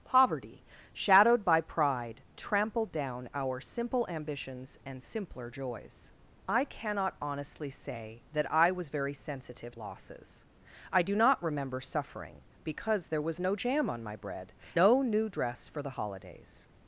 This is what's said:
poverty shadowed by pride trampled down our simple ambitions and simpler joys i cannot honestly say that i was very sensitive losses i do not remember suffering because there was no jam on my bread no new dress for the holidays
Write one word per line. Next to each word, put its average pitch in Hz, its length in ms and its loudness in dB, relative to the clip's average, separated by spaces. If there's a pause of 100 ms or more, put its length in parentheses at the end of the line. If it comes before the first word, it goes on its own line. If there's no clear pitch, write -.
poverty 175 600 4 (300)
shadowed 208 520 8
by 165 160 6
pride 127 600 0 (120)
trampled 214 560 0
down 127 440 -4
our 135 260 -2
simple 240 480 -2
ambitions 143 760 -6
and 131 200 -8
simpler - 480 -6
joys 123 640 -8 (340)
i 233 180 2
cannot 208 560 -4
honestly 143 480 -6
say 117 640 -10
that 151 200 0
i 165 200 6
was 180 180 -4
very 143 240 -2
sensitive 127 600 -8
losses - 720 -10 (460)
i 180 100 4
do 196 140 0
not 233 260 4
remember 139 380 -2
suffering - 640 -6 (200)
because 202 440 -2
there 151 140 0
was 160 180 -2
no 185 160 0
jam 247 340 0
on 117 140 -4
my 107 120 -6
bread 95 360 -8 (220)
no 220 280 6
new 220 260 2
dress 127 400 -4
for 147 140 -6
the 135 140 -6
holidays 98 680 -8 (220)